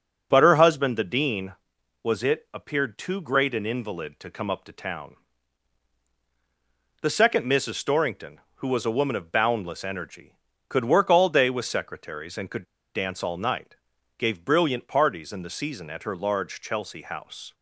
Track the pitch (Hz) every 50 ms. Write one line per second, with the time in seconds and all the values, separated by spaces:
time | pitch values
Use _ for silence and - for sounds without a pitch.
0 | _ _ _ _ _ _ 135 135 139 170 160 147 165 170 156 135 139 131 120 107
1 | 104 90 101 131 151 139 110 95 95 95 95 _ _ _ _ _ _ _ _ _
2 | - 117 113 95 113 135 160 160 _ _ - 104 _ - 151 143 139 120 107 -
3 | - - 190 202 165 120 131 139 139 135 120 110 101 107 120 123 110 107 95 85
4 | 80 76 73 _ - 90 - - 110 101 95 - _ - 82 - - 95 87 78
5 | 73 69 - _ _ _ _ _ _ _ _ _ _ _ _ _ _ _ _ _
6 | _ _ _ _ _ _ _ _ _ _ _ _ _ _ _ _ _ _ _ _
7 | - 156 - - 220 233 - 233 117 123 135 135 - 120 101 - - - 139 156
8 | 160 127 92 _ 85 73 76 76 _ _ _ _ - 131 127 117 107 117 113 127
9 | 143 143 120 101 85 82 - 113 110 117 120 110 92 87 82 - - 95 98 92
10 | - - - - - - _ _ _ _ _ _ _ _ - - 117 120 156 196
11 | 185 196 175 175 185 185 147 143 127 127 127 123 113 - - 101 85 - - -
12 | - - 78 76 78 85 - 107 98 92 - 113 92 _ _ _ _ _ _ 107
13 | 95 95 90 - - 90 87 87 104 123 113 78 - _ - _ _ _ _ _
14 | _ _ _ _ 120 113 107 87 85 123 147 175 175 147 127 120 - - - 135
15 | 151 143 98 165 156 - 107 95 87 87 - - 151 156 139 98 85 76 78 82
16 | - 110 98 87 92 104 104 98 92 82 - - - - 113 110 98 - - 82
17 | - - 82 78 - _ - - - - _ _